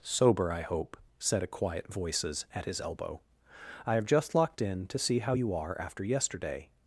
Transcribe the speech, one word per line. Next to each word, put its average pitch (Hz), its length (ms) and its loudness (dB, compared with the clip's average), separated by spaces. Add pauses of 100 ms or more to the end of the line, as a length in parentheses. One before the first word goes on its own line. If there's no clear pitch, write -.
"Sober, 101 500 6
I 85 100 -4
hope," 80 360 -4 (220)
said 95 240 2
a 90 40 -2
quiet - 440 -4
voices 82 600 -2
at 90 120 -6
his - 160 -4
elbow. 82 400 -6 (640)
"I 117 100 4
have 110 100 2
just 147 300 4
locked 160 260 2
in 95 260 -2
to 135 120 -4
see 120 200 2
how 131 160 0
you 123 220 0
are 80 260 -4
after 101 240 -6
yesterday." 90 680 -2 (160)